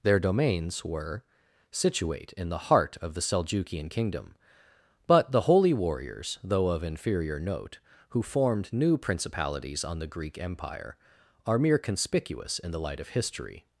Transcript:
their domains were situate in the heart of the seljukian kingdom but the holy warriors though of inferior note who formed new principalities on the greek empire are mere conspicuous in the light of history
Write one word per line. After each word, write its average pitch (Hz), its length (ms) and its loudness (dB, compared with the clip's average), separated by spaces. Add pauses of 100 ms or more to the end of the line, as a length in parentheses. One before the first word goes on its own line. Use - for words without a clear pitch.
their 101 160 6
domains 92 640 0
were 80 400 -6 (480)
situate - 640 -2
in 87 160 -4
the 82 180 -6
heart 101 340 6
of 82 120 -6
the 85 80 -4
seljukian 87 680 -2
kingdom 85 480 -4 (720)
but 170 260 6
the 123 100 4
holy 180 340 6
warriors 65 680 -4
though 92 260 2
of 85 120 0
inferior 80 580 -2
note 80 380 -6 (320)
who 117 140 0
formed 120 500 0
new 156 240 2
principalities 73 840 -4
on 82 160 -6
the 80 80 -6
greek 78 320 -8
empire - 580 -8 (480)
are 113 140 2
mere 156 180 6
conspicuous - 800 -2
in 87 140 -6
the 82 80 -4
light 73 200 -4
of - 100 -10
history - 580 -4 (140)